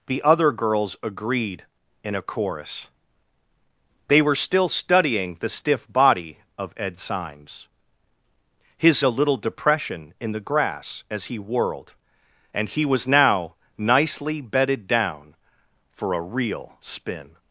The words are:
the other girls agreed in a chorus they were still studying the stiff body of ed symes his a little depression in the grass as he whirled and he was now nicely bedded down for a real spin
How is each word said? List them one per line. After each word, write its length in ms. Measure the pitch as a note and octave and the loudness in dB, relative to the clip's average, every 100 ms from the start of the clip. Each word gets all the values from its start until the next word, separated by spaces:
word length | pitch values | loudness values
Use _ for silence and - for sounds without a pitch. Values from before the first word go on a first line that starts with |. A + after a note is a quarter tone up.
| - | -4
the 140 | C3 | 0
other 280 | D3+ E3 D#3+ | 4 6 4
girls 460 | A#2 A2+ G#2+ G#2 - | 2 0 2 0 -4
agreed 600 | A2+ G2 G#2+ B2+ G#2+ F2+ - _ _ _ | -8 -6 -2 -2 -2 -6 -16 _ _ _
in 120 | G#2 | -6
a 60 | G2 | -6
chorus 680 | - - G2 D#2 D2+ - - _ _ _ _ _ _ _ _ _ _ _ - | -6 -4 -4 -4 -10 -12 -14 _ _ _ _ _ _ _ _ _ _ _ 2
they 140 | D3+ | 4
were 140 | D3+ | 4
still 320 | C#3 - F#3+ F#3 | 0 0 2 2
studying 720 | - - F3+ D#3 G#2+ F#2 E2+ | -2 2 2 4 -2 -4 -6
the 100 | A2 | -6
stiff 420 | - - C3+ - | -4 0 -2 0
body 480 | B2 C3+ G#2 E2 D2 _ - | 4 4 4 -4 -18 _ -10
of 160 | F#2+ | -10
ed 240 | - G2 F2 | -6 -10 -8
symes 680 | - G2 E2 D2 D2 - - _ _ _ _ _ _ _ _ _ _ _ | -6 -6 -6 -14 -20 -20 -20 _ _ _ _ _ _ _ _ _ _ _
his 220 | E3 C#3+ | 4 6
a 60 | C3+ | 2
little 280 | A#2 C#3+ C3 | 2 0 0
depression 760 | A2+ - D3 D3+ - F2 D#2 _ | -2 0 0 0 -2 -10 -12 _
in 140 | A2+ | -6
the 60 | G#2+ | -6
grass 640 | G2+ D3 A#2+ D2 - - _ | -2 0 0 -4 -12 -14 _
as 160 | G#2+ - | -8 -6
he 140 | A2+ | -10
whirled 560 | G2+ A#2+ G2+ D2 - _ _ _ _ _ _ | -4 0 0 -4 -14 _ _ _ _ _ _
and 160 | - G#2+ | -6 -4
he 160 | D#3 D3 | -2 0
was 220 | C3 B2+ | 0 4
now 460 | C#3+ C3+ G2+ E2 _ _ - | 6 6 2 -2 _ _ -6
nicely 600 | A2 C3 D#3 - D3 D#3 | 2 4 2 -4 -6 -6
bedded 460 | B2 C3 C3+ C3 F#2+ | -2 0 0 -2 0
down 500 | A#2 G2 D2+ D2+ _ _ _ _ _ _ | 0 0 -4 -18 _ _ _ _ _ _
for 220 | _ G2+ | _ -2
a 80 | F2 | -2
real 560 | E2+ B2 A#2 D#2+ B1+ _ | -4 -4 -4 -4 -10 _
spin 520 | - - - E2+ C#2+ _ _ | -10 -8 -8 -10 -12 _ _